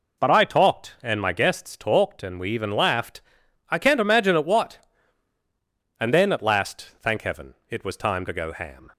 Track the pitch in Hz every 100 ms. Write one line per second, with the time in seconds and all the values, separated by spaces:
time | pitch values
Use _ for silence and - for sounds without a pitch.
0 | _ _ 131 185 208 160 185 - - -
1 | 120 104 92 87 151 - - - - 147
2 | 202 - 95 90 92 113 107 104 175 120
3 | - - _ _ _ _ _ 170 269 285
4 | 208 226 190 165 147 226 180 - _ _
5 | _ _ _ _ _ _ _ _ _ _
6 | 117 156 202 165 107 104 95 - - _
7 | 113 110 98 76 67 _ _ 113 98 -
8 | 110 92 92 87 80 - 80 65 -